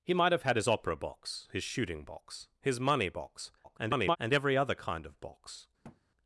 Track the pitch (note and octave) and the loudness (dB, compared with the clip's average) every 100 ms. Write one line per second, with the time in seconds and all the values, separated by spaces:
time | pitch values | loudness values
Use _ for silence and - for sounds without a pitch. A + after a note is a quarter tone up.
0 | - F3+ F3 E3+ C3+ A#2 G#2 G#2+ - D#2 | 0 4 4 4 4 2 4 2 0 -2
1 | D#2+ - - - - F#2+ - - G2 D#2 | -4 -8 -12 -12 -6 -6 -4 -2 -2 -4
2 | D2 D#2+ - - - _ C#3 A#2+ C3 C#3+ | -10 -16 -14 -16 -16 _ -2 0 2 2
3 | F2+ E2+ C#2 - - _ - - A2+ C3+ | 2 -2 -10 -12 -16 _ -20 -6 -2 2
4 | E3+ E3+ A#2 C#3+ C#3 C3+ C3+ G2 - E2 | 2 2 2 2 4 2 2 -2 -4 -6
5 | D2 - C#2+ C#2+ - - - _ - _ | -8 -14 -16 -14 -18 -18 -18 _ -20 _
6 | _ _ | _ _